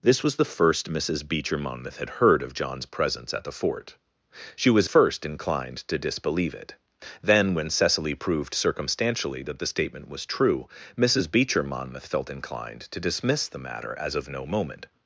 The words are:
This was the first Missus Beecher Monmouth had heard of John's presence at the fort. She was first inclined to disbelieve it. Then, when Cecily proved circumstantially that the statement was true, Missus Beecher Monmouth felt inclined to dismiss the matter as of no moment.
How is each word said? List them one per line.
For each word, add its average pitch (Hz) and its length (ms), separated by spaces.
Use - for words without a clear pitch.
This 120 200
was 147 140
the 151 80
first - 440
Missus 78 320
Beecher 76 380
Monmouth 64 400
had - 220
heard 101 200
of 64 140
John's 67 320
presence 67 480
at - 100
the 73 80
fort. - 460
She - 160
was 107 180
first 104 360
inclined 73 520
to 82 100
disbelieve 76 560
it. - 220
Then, 98 340
when 78 140
Cecily 78 440
proved 76 400
circumstantially 80 920
that 69 160
the 73 80
statement - 420
was 69 160
true, 80 420
Missus 120 300
Beecher 117 360
Monmouth 65 440
felt 69 220
inclined 60 520
to - 80
dismiss 123 480
the - 120
matter 58 380
as 73 180
of 67 120
no 69 180
moment. 82 420